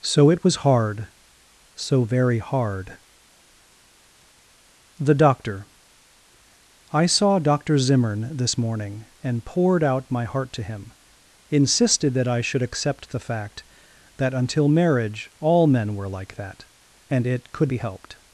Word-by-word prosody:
So 150 -1 +6
it 175 +2 0
was 175 -6 +2
hard, 110 -5 +1 0.7
so 130 -3 0
very 125 0 +1
hard. 100 -6 -5 2.1
The 155 +1 +4
Doctor 125 -9 +2 1.2
I 155 +2 +3
saw 195 +2 +4
Doctor 150 -2 +1
Zimmern 125 -5 +1
this 125 -7 -1
morning 110 -2 -5 0.2
and 120 -4 -4
poured 180 -1 +1
out 130 -2 -1
my 120 -2 -2
heart 135 +1 -6
to 120 - -8
him 110 0 -13 0.6
insisted 145 - +4
that 130 -1 0
I 120 -1 -1
should 125 +3 -2
accept 140 +2 -5
the 125 - -5
fact 110 -4 -9 0.5
that 130 -1 -1
until 130 +4 0
marriage 130 -9 +1
all 165 +1 +4
men 115 -7 +1
were 100 -1 -8
like 95 0 -12
that, 95 -2 -14 0.4
and 125 -2 0
it 125 0 -4
could 155 -4 -1
be 130 -2 -4
helped. - - -11
125 Hz, 135 wpm, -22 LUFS, 110-145 Hz, 2.1 s, So